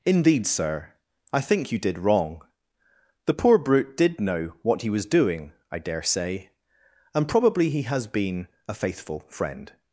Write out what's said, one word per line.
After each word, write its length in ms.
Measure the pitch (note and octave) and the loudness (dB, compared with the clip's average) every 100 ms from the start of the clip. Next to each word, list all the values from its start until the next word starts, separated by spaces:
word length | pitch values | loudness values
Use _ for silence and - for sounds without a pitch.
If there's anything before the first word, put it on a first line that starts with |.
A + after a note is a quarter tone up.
Indeed, 420 | - F#3 D#3+ D3 G2+ | 2 4 4 4 0
sir. 460 | - D#2+ D#2 - _ _ _ _ | -2 -2 -4 -10 _ _ _ _
I 100 | C#3 | -4
think 300 | C3+ G#3 - | 0 -2 0
you 60 | A2 | -2
did 220 | G2 F2 | -2 0
wrong. 420 | F#2+ G#2 D#2+ D#2+ - _ _ _ _ _ _ _ - | 2 2 0 -10 -20 _ _ _ _ _ _ _ -4
The 60 | |
poor 240 | D3+ A#3+ A3 | 2 4 4
brute 380 | C3+ C3+ C3+ | 4 2 2
did 240 | - E3+ E3 | 0 0 2
know 340 | G2 F2 E2 - | -2 -2 -4 -4
what 180 | A2 A#2 | -2 0
he 80 | A2+ | 0
was 160 | G#2 | -4
doing, 480 | G2 E3+ A2+ E2 D2 _ _ | 0 2 2 -2 -8 _ _
I 80 | E2 | -8
dare 220 | D#2+ E2 | -6 -6
say, 480 | - F#2+ F2 F#2+ - _ _ _ _ _ _ | -4 -4 -4 -6 -10 _ _ _ _ _ _
and 140 | D3+ D3+ | -2 0
probably 420 | A3+ A#3+ F3+ E3 | 2 2 2 0
he 140 | C#3+ | -2
has 240 | A#2 C3+ A2 | -4 -6 -4
been 400 | G#2+ G2 F2+ F2+ _ - | -4 -2 -4 -10 _ -12
a 60 | |
faithful 500 | G#2+ F#2+ F#2 - D#2 _ | -6 -6 -6 -10 -12 _
friend." 440 | - D2+ C2+ - _ _ | -6 -6 -6 -18 _ _